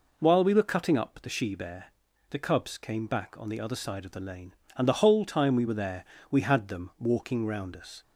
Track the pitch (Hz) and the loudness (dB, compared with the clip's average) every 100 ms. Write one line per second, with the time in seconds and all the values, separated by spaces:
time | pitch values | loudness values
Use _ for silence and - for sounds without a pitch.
0 | _ _ 160 180 190 208 208 180 - 139 | _ _ 4 6 6 4 2 -2 2 2
1 | - - 117 - 113 92 90 90 - _ | 0 -10 -10 -4 -4 -4 -10 -12 -16 _
2 | _ _ _ 143 - 147 - - - 110 | _ _ _ -8 0 0 -2 -12 -6 -6
3 | 110 117 95 - 107 110 110 127 - 98 | -4 -4 -6 -12 -8 -6 -6 -6 -6 -8
4 | 92 107 95 92 90 _ _ - 127 123 | -10 -10 -10 -12 -16 _ _ 0 2 6
5 | 214 214 202 160 139 123 117 107 98 92 | 6 6 2 0 2 4 2 -2 -4 -6
6 | - - - 139 104 139 98 92 87 _ | -14 -20 0 0 4 0 0 -8 -10 _
7 | 117 120 - 120 110 104 95 87 - - | 0 0 0 -4 -2 -4 -8 -12 -16 -20
8 | _ | _